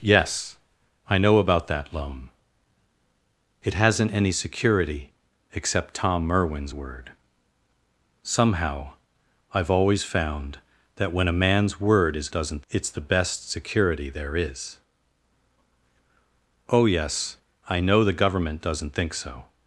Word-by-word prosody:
"Yes, 100 -3 +3 0.5
I 100 -2 +3
know 105 +2 +7
about 90 -4 +3
that 75 +1 -5
loan. 70 -5 -9 1.3
It - - -3
hasn't 110 +2 +4
any 100 -2 +2
security 85 - 0 0.4
except - - -2
Tom 90 -3 -1
Merwin's 80 -5 -1
word. 65 -3 -13 1.1
Somehow, 85 - 0 0.6
I've - - -1
always 95 +2 +3
found 75 -5 -4 0.4
that - - -2
when 90 +1 0
a 85 +2 0
man's 100 +2 +3
word 100 -7 +4
is 75 0 -5
doesn't 80 -3 -5
it's - - -2
the - - -9
best 90 +4 -1
security 80 -9 -1
there 70 +2 -8
is. 80 -7 -5 1.9
Oh, 120 -1 +6
yes, 85 -7 -1 0.3
I 90 - 0
know 100 +4 +5
the 100 -3 +2
Government 85 -4 0
doesn't 80 -3 -5
think 85 -4 -2
so. - - -8
85 Hz, 120 wpm, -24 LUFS, 75-100 Hz, 1.9 s, know